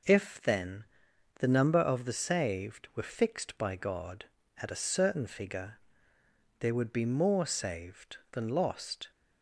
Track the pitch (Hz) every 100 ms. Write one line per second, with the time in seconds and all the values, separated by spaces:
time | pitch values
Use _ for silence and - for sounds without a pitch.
0 | - 196 - - - 101 90 95 - -
1 | _ _ _ _ 131 131 143 170 160 127
2 | 123 - - 175 131 95 101 - - -
3 | - - 113 - - - 104 92 101 90
4 | 85 95 - _ _ - 120 92 - -
5 | 190 175 110 - 98 95 95 - - _
6 | _ _ _ _ _ _ 117 120 113 117
7 | 117 131 190 196 156 - 98 85 87 -
8 | - - _ 123 113 147 160 - - -
9 | - _ _ _